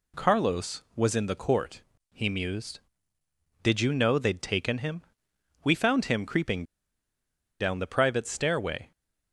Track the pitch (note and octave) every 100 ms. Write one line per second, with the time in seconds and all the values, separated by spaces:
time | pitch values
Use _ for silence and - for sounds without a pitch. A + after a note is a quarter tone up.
0 | _ - - A3 B2 F2 - - _ -
1 | A2+ A2 G2+ F#2+ - A#2+ B1+ - _ _
2 | _ - G#2+ F#2+ F2+ G2+ - - _ _
3 | _ _ _ _ _ _ A2+ G#2+ B2 C#3+
4 | A#2 C#3 A#2+ F2+ - G2 G#2 B2 D3+ E3
5 | _ _ _ _ _ _ C#3 E3 A3+ C4+
6 | - A2+ F#2+ D#3+ E3 F#2 E2+ _ _ _
7 | _ _ _ _ _ _ G2 F#2 F#2 -
8 | C3 A#2+ - - D3 E3 F#2+ D#2+ - _
9 | _ _ _